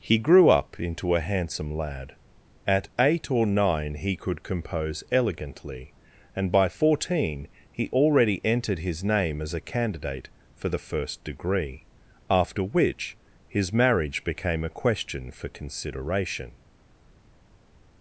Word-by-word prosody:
He 110 - +4
grew 170 +9 +8
up 70 - +3
into 85 +1 -2
a 85 - +4
handsome 85 -5 -3
lad; 70 -4 -7 0.5
at 95 0 +2
eight 150 +7 +3
or 120 -4 +3
nine 95 -8 +1
he 95 +5 -3
could 90 -4 -5
compose 80 -3 -4
elegantly, 75 - -2 0.4
and 95 -2 -1
by 95 -1 +5
fourteen 150 - 0 0.2
he - - -3
already 130 - +4
entered 110 -5 +1
his 85 0 -4
name 95 -8 +1
as 75 +2 -6
a 85 - -3
candidate 80 - -4 0.2
for - - -4
the - - -1
first - - -5
degree, 85 -8 -4 0.4
after 95 +1 +2
which 95 - 0 0.3
his 100 -1 -2
marriage 115 - +3
became 85 -3 -2
a 80 - -4
question 65 -3 -2
for - - -10
consideration. 75 +5 -5
90 Hz, 130 wpm, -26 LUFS, 75-110 Hz, 0.5 s, grew